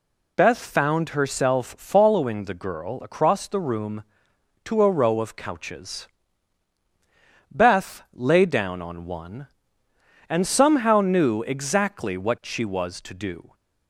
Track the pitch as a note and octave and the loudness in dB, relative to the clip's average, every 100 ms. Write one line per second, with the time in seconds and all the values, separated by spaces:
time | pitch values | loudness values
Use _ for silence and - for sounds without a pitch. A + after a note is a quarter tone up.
0 | _ _ _ - G3 A#3+ - D#3+ C#3+ D#3+ | _ _ _ 2 2 2 -2 0 0 0
1 | D#3+ D3 C#3 - C3 C3 A#2+ - - G3 | -2 -2 -4 0 0 0 -4 -16 2 4
2 | G#3+ G#3 B2+ G#2 G2 F2 G2 D#2+ F2 B2+ | 6 4 -2 -4 -8 -8 -8 -8 -8 -10
3 | - - D#3 G3 - G3+ D#3 A2 G#2+ G#2+ | -12 0 2 2 -4 -6 -4 -4 -6 -10
4 | - _ _ _ _ _ - A3 G3+ F3 | -14 _ _ _ _ _ -4 2 4 4
5 | A#2 A2 A2 - - F2 - D2 F#2+ - | 2 2 -4 -8 -12 -10 -12 -14 -14 -14
6 | - _ _ _ _ _ _ _ _ _ | -16 _ _ _ _ _ _ _ _ _
7 | _ _ _ _ _ C#3 A#3 F#3+ - - | _ _ _ _ _ 4 6 6 -2 -18
8 | _ - B2+ E3+ F#3+ C3 F#2+ F2+ E2+ E2+ | _ -6 2 4 4 0 -2 -6 -10 -10
9 | E2+ E2+ E2 A2+ C#3+ _ _ _ _ _ | -10 -10 -10 -16 -18 _ _ _ _ _
10 | _ _ _ E3 F#3 - C#4+ D4 A3+ G#3+ | _ _ _ -2 0 4 4 4 4 2
11 | F#3+ F#3 C#3 G#2+ A2+ C3+ C#3 G3 G3+ - | 4 2 2 0 -4 -8 -2 -2 -2 -6
12 | G#2+ F#2 G2 A#2+ - - A2 F#2 F2+ F2+ | -6 -4 -4 -4 -6 -6 -4 -4 -6 -8
13 | - F2+ G2+ E2+ - _ _ _ | -16 -10 -10 -10 -18 _ _ _